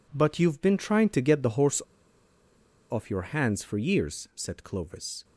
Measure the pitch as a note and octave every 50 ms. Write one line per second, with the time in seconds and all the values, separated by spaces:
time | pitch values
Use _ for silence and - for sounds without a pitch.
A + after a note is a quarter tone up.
0 | _ _ - C#3 D3+ D3+ - - E3+ F3 D3 - - F#3+ G3+ F#3 - - G#3+ G#3+
1 | A3 G3+ - - B2+ C#3+ D3+ C#3+ B2+ B2 G#2+ C3 C#3+ C#3+ - - - _ _ _
2 | _ _ _ _ _ _ _ _ _ _ _ _ _ _ _ _ _ _ A#2+ A2
3 | - - G#2 F#2 F2+ - - D3+ C#3 A#2 G2+ - - - - G#2 A2+ D#3+ G3+ D#3
4 | E2+ D2 - - - _ _ - - - F2 - _ - - F#2+ E2 E2 - F2
5 | - - - - - _ _